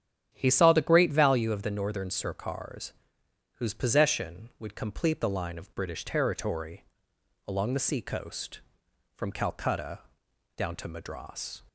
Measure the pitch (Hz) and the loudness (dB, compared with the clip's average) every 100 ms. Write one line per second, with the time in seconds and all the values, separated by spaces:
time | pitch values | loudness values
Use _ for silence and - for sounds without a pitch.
0 | _ _ _ - 131 - 165 160 147 165 | _ _ _ 0 2 8 8 8 6 6
1 | 175 147 143 131 113 104 104 104 101 101 | 6 4 6 4 2 0 -2 -2 -2 -2
2 | 95 - - - - 82 - - - _ | -4 -4 -4 -6 -6 -6 -8 -10 -14 _
3 | _ _ _ _ _ _ 117 - 120 135 | _ _ _ _ _ _ -6 -2 2 4
4 | 151 - 85 87 113 _ 107 - 110 - | 4 2 -6 -10 -16 _ -10 -6 -6 0
5 | 165 156 107 98 87 85 - - 92 82 | 0 2 0 0 -2 -6 -10 -6 -4 -6
6 | - 151 131 90 107 82 80 82 _ _ | -4 0 0 0 -2 -4 -6 -12 _ _
7 | _ _ _ _ - 95 107 135 - 131 | _ _ _ _ -4 -2 0 0 0 -2
8 | - 98 82 - - - - _ _ _ | -2 -6 -6 -10 -10 -12 -18 _ _ _
9 | _ _ 101 - 98 - 135 90 76 87 | _ _ -6 -2 -2 0 -2 -2 -4 -10
10 | - _ _ _ _ - 90 85 85 80 | -14 _ _ _ _ -6 -4 -4 -8 -8
11 | 78 69 67 - - - - | -8 -10 -10 -10 -12 -12 -18